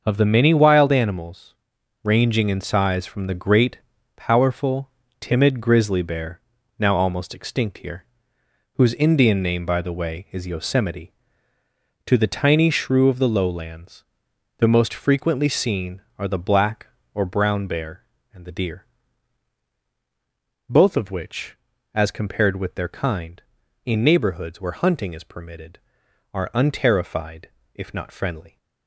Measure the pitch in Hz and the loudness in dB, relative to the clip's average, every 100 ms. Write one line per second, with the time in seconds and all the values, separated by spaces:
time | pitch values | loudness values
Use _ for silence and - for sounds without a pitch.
0 | - 101 107 113 147 160 151 151 143 135 | -2 0 2 4 4 4 6 6 4 2
1 | 110 92 82 85 - _ _ _ _ _ | 0 -4 -10 -16 -20 _ _ _ _ _
2 | 104 110 120 110 104 98 - 104 98 92 | 0 2 2 2 0 -2 -2 0 0 -2
3 | - - 95 90 98 104 123 - _ _ | -6 -8 -6 -6 2 2 2 -4 _ _
4 | _ _ - 117 131 - 135 131 139 _ | _ _ 0 2 2 0 -4 -4 -8 _
5 | _ _ - 123 143 127 113 117 104 92 | _ _ -2 4 4 2 4 4 4 -2
6 | 85 82 82 82 _ _ _ _ 104 92 | -2 -6 -8 -12 _ _ _ _ 0 2
7 | 92 90 90 95 - - 110 - 87 82 | 0 -2 -8 -14 -8 -4 -4 -6 -14 -14
8 | _ _ _ _ _ _ _ - 123 117 | _ _ _ _ _ _ _ 2 2 4
9 | 156 156 120 98 92 87 87 87 87 87 | 2 4 4 4 0 -4 -2 -2 -4 -6
10 | 82 82 - 95 90 82 - 135 95 80 | -6 -8 -10 -10 -8 -8 -2 -2 -2 -6
11 | - _ _ _ _ _ _ _ _ _ | -14 _ _ _ _ _ _ _ _ _
12 | - 120 107 - 143 151 165 - - 131 | 0 2 2 0 2 4 2 0 0 2
13 | 135 127 127 107 92 85 82 82 85 - | 2 2 0 0 0 -4 -10 -14 -18 -20
14 | _ _ _ _ _ _ 113 117 113 - | _ _ _ _ _ _ 4 4 2 -2
15 | - 139 165 135 147 - 120 98 92 90 | 0 0 0 -2 -2 -2 -4 -4 -6 -12
16 | _ - 98 95 90 101 104 107 - _ | _ -8 -4 -4 2 2 2 -4 -20 _
17 | _ 104 92 101 104 104 95 85 80 82 | _ -4 -2 0 0 0 -2 -6 -6 -14
18 | _ _ _ 95 87 87 90 82 _ _ | _ _ _ -18 -14 -8 -8 -8 _ _
19 | _ _ _ _ _ _ _ _ _ _ | _ _ _ _ _ _ _ _ _ _
20 | _ _ _ _ _ _ _ 127 190 131 | _ _ _ _ _ _ _ 4 4 2
21 | 95 95 - - - _ _ _ _ 110 | -4 -8 -8 -12 -14 _ _ _ _ 0
22 | 104 - 104 - 104 95 95 - 87 - | 0 0 -6 0 0 0 -6 -6 -8 -4
23 | 135 98 82 87 _ _ _ _ - 110 | -4 -4 -8 -16 _ _ _ _ -4 0
24 | 127 170 107 82 82 - 90 - 185 170 | 4 4 0 -4 -10 -6 -8 -2 -2 -2
25 | 95 80 - - 85 82 78 - _ _ | -6 -10 -14 -16 -16 -16 -18 -20 _ _
26 | _ _ _ 98 - 123 147 - 127 98 | _ _ _ -6 -2 0 0 2 2 2
27 | 85 87 78 80 - _ _ - 95 95 | 0 -6 -8 -16 -20 _ _ -14 -10 -10
28 | - - 95 80 80 _ _ _ | -10 -6 -6 -6 -16 _ _ _